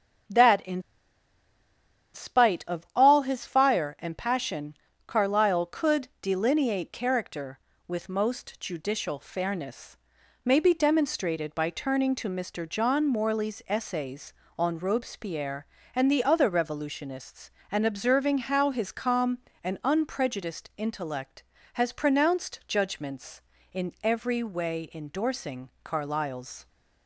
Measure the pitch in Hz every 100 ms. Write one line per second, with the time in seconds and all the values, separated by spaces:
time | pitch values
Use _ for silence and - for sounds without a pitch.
0 | _ _ _ 202 247 202 - 185 - _
1 | _ _ _ _ _ _ _ _ _ _
2 | _ - - - 233 175 - 170 _ -
3 | 269 294 262 262 - 262 269 208 147 147
4 | 165 165 233 254 - 160 147 - _ _
5 | - 226 196 208 214 175 175 - 311 302
6 | 247 _ 190 185 220 302 262 196 165 -
7 | 247 254 - 151 139 131 _ _ - 175
8 | - 190 220 254 - - - 170 202 214
9 | - 143 - - 185 196 139 - - -
10 | _ _ _ _ 247 277 359 330 302 320
11 | 285 - 180 160 151 160 165 - 269 269
12 | 269 262 208 185 180 - 165 - 233 285
13 | 302 226 220 220 214 208 - 214 - 165
14 | 135 139 - _ _ - 170 165 185 233
15 | 233 - 202 156 139 139 - _ - 262
16 | 269 285 254 320 240 175 156 151 147 -
17 | 139 131 - - - _ _ 208 220 202
18 | 240 269 277 285 240 277 285 254 190 -
19 | 247 247 247 247 _ _ 185 190 262 311
20 | 302 - 262 208 175 - - - 220 -
21 | 165 143 135 - _ _ - - 240 -
22 | 294 269 311 359 - - - 202 196 -
23 | 139 - - - _ _ _ 185 180 -
24 | 220 226 240 240 233 175 170 165 165 165
25 | 147 190 233 254 156 127 127 _ - 156
26 | 147 151 147 127 127 - - _ _ _